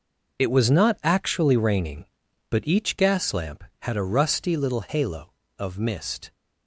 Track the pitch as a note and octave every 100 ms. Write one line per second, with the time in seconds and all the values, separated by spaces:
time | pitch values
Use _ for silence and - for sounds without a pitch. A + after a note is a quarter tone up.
0 | _ _ _ _ B2+ C3 A2+ D3+ A3 -
1 | D#3+ F#3+ - - D3+ B2 G#2+ G2 D#2+ D2
2 | - _ _ _ _ G#2+ C#3+ F#3+ - -
3 | F#3+ F#3+ - F#2+ D#2 - - _ - G#2
4 | F#2+ A#2 D3 - F#3 D#3+ C3+ A#2+ - D#3
5 | A#2+ D#2 D#2 _ _ - G2 F#2 A2+ F#2
6 | - - - _ _ _